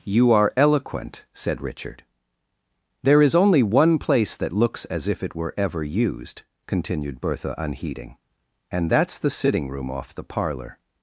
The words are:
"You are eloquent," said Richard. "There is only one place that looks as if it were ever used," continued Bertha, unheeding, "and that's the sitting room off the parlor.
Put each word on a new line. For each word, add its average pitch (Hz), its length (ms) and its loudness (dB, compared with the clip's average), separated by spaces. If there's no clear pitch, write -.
"You 117 280 4
are 104 260 4
eloquent," 139 720 0
said 73 300 -6
Richard. 62 420 -10
"There 147 180 6
is 151 140 4
only 180 260 6
one 143 380 4
place 123 360 0
that - 160 -4
looks 110 340 0
as 80 220 -6
if 101 140 -2
it 90 140 -8
were 80 220 -6
ever 85 260 -2
used," 76 600 -4
continued 73 520 -4
Bertha, 73 380 -4
unheeding, 67 580 -8
"and 85 180 -2
that's 139 300 0
the 143 120 0
sitting 80 380 -2
room 67 220 -6
off 67 240 -10
the - 80 -10
parlor. 71 560 -6